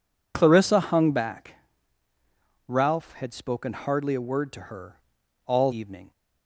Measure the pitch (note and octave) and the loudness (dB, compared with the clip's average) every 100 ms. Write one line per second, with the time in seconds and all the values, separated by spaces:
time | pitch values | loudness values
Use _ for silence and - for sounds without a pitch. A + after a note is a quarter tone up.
0 | _ _ _ - D#3+ F3 F#3+ G#3 - E3+ | _ _ _ 2 6 6 6 0 2 2
1 | D#3+ C3+ A2+ G2 - - _ _ _ _ | 2 0 -4 -10 -20 -20 _ _ _ _
2 | _ _ _ _ _ _ - B2+ C#3 E3 | _ _ _ _ _ _ -4 0 0 0
3 | - - B2+ - - A#2+ C3 - - C#3+ | -6 -12 -12 -10 -6 -6 -6 -6 -4 -2
4 | C#3+ C3 B2 C3+ C#3+ - F#2 G2+ F2+ _ | -2 -4 -2 -4 -4 -10 -14 -16 -16 _
5 | _ _ _ _ - B2 C3+ A#2 G2+ F#2+ | _ _ _ _ -2 2 2 0 -10 -14
6 | F#2 _ _ _ | -18 _ _ _